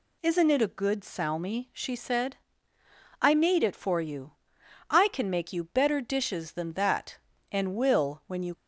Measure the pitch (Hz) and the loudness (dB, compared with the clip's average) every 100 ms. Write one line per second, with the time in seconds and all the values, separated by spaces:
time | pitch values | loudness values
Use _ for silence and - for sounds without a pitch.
0 | _ _ 330 339 320 285 208 - 196 208 | _ _ 0 4 4 4 2 0 -2 -2
1 | - - 156 160 180 226 254 - - 247 | -6 -4 -2 -2 -2 -6 -8 -10 -8 -8
2 | - 240 262 - _ _ _ _ _ - | -2 -2 -2 -8 _ _ _ _ _ -20
3 | - _ 277 302 330 359 220 - 196 170 | -20 _ 2 4 4 4 2 -2 -2 0
4 | 160 143 135 _ _ _ - - _ 320 | -2 -6 -10 _ _ _ -20 -20 _ 2
5 | 403 - 202 180 165 175 165 254 285 294 | 4 0 -2 -2 -2 -6 -2 0 2 0
6 | 240 269 - 175 160 - 165 165 202 131 | -2 -4 -2 -6 -6 -6 -6 -2 0 0
7 | - - _ _ _ 202 190 196 269 208 | -4 -20 _ _ _ -4 -2 0 2 2
8 | 143 147 _ 180 180 170 | 0 -4 _ -6 -6 -8